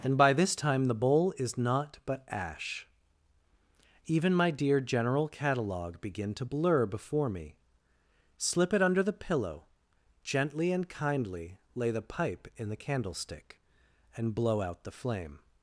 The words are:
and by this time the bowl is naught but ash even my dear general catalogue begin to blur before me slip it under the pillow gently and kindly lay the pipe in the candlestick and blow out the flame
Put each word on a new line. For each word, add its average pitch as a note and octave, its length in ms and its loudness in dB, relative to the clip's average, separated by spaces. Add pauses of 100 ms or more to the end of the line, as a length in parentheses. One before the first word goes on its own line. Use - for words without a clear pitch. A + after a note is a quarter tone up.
and C3 140 2
by C#3 160 8
this F3 220 4
time C3+ 300 2
the A#2+ 100 2
bowl C#3+ 420 4
is - 200 -4
naught B2+ 480 0
but C3 220 -4
ash - 600 -8 (1200)
even E3 260 2
my F3 160 4
dear C#3 320 2
general B2+ 460 2
catalogue G2 760 -2
begin G#2 340 -4
to C3 100 -6
blur C#3+ 440 2
before C3+ 420 -4
me E2 280 -8 (800)
slip F3 360 0
it G#3 80 2
under F#3 220 4
the G3+ 100 0
pillow G2+ 520 -4 (580)
gently D3 480 -2
and F3+ 180 -2
kindly G2 720 -4 (160)
lay A#2+ 160 0
the A2 100 -2
pipe G#2 460 -6 (100)
in G#2+ 120 -8
the A2 80 -6
candlestick F#2+ 840 -8 (560)
and A2+ 180 -4
blow A2+ 260 0
out F2 240 -6
the G2 80 -10
flame F2 480 -8 (220)